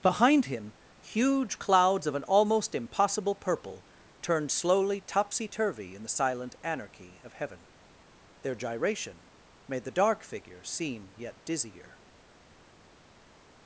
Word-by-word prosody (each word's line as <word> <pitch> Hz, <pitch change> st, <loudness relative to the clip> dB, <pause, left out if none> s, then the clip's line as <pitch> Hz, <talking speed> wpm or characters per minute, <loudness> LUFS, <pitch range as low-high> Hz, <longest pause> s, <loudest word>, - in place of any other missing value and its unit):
Behind 245 Hz, +9 st, +6 dB
him, 110 Hz, -5 st, -7 dB, 0.3 s
huge 265 Hz, +1 st, +1 dB
clouds 185 Hz, -2 st, +5 dB
of 150 Hz, -, -1 dB
an 145 Hz, -, -2 dB
almost 210 Hz, +4 st, +4 dB
impossible 200 Hz, -, +1 dB
purple -, -, -4 dB, 0.4 s
turned 155 Hz, -5 st, 0 dB
slowly 195 Hz, +3 st, +3 dB
topsy 205 Hz, +3 st, -1 dB
turvy 165 Hz, -, -3 dB
in 100 Hz, -, -14 dB
the 110 Hz, -, -12 dB
silent 125 Hz, -2 st, -1 dB
anarchy 100 Hz, -, -7 dB
of -, -, -18 dB
heaven. -, -, -9 dB, 0.7 s
Their 130 Hz, -2 st, -4 dB
gyration 120 Hz, -, -4 dB, 0.4 s
made 130 Hz, -2 st, -5 dB
the 130 Hz, -, -8 dB
dark 215 Hz, +3 st, +3 dB
figure 90 Hz, 0 st, -13 dB
seem 115 Hz, -, -5 dB
yet 120 Hz, +1 st, -13 dB
dizzier. 115 Hz, -, -5 dB
165 Hz, 125 wpm, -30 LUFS, -, 0.7 s, Behind